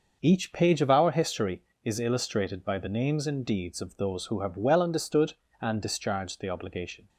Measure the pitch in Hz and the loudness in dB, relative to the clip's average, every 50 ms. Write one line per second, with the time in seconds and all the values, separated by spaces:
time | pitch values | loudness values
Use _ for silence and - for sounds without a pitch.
0 | _ _ _ _ - 151 190 185 - - - - 170 175 175 139 147 127 135 143 | _ _ _ _ 4 4 4 4 2 -10 -2 2 4 4 4 4 4 4 6 6
1 | 165 170 135 160 156 - - - 110 95 90 - _ _ _ _ _ 120 107 110 | 6 4 4 2 0 0 0 -2 -2 -2 -2 -6 _ _ _ _ _ -4 -2 -2
2 | 117 117 123 123 - - - 110 95 92 98 92 - 104 98 95 87 95 101 113 | 0 0 0 0 -2 -2 -2 -2 -2 -2 -4 -6 -4 -4 -4 -2 -4 -4 -2 0
3 | 131 143 151 151 139 151 143 135 123 - 110 95 90 87 - - 98 - - - | 0 0 0 -2 -2 -4 -4 -4 -2 -2 -2 -2 -2 -6 -8 -10 -10 -10 -6 -4
4 | 98 98 92 90 - - 113 98 98 98 87 92 104 135 156 180 175 175 160 156 | -4 -2 -2 -4 -4 -4 -4 -2 -2 -4 -4 -2 2 4 4 4 2 0 -2 -4
5 | - - - 151 156 156 - _ _ _ _ _ 123 113 110 107 101 104 - - | -4 0 2 2 2 2 -2 _ _ _ _ _ -4 -2 -2 -2 -4 -4 -6 -4
6 | - 113 101 95 95 90 - _ - 95 90 87 - 95 - 92 90 - - - | -4 -2 -2 -2 -4 -6 -10 _ -6 -6 -6 -6 -8 -8 -6 -8 -8 -8 -10 -18
7 | 101 _ _ | -20 _ _